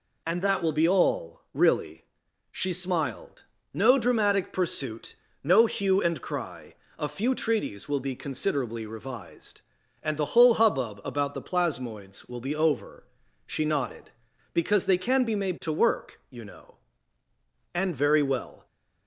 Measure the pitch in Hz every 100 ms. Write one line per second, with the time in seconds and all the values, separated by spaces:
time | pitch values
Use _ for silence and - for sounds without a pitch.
0 | _ _ - 175 196 190 165 151 160 190
1 | 151 104 85 - _ 135 170 120 80 80
2 | _ _ _ _ _ - 185 170 180 175
3 | 139 95 78 - _ _ _ 143 214 269
4 | 220 226 208 196 - - 180 - 131 113
5 | - - _ _ 139 196 233 - 196 190
6 | 175 156 - 143 101 87 78 - _ -
7 | 151 - 233 254 - 226 143 101 - 143
8 | 139 127 139 131 202 147 120 113 107 110
9 | 131 117 87 76 - - _ _ _ _
10 | 156 151 147 233 247 196 220 135 117 104
11 | 151 131 143 139 - 180 175 127 123 107
12 | 98 - - 123 131 151 156 120 92 73
13 | - _ _ _ - - 156 151 117 80
14 | - _ _ _ _ 175 - 202 - 180
15 | 226 262 226 208 190 175 - 156 220 98
16 | - - _ 120 104 85 - - _ _
17 | _ _ _ _ _ _ _ 170 190 127
18 | 147 151 139 127 82 69 _ _ _ _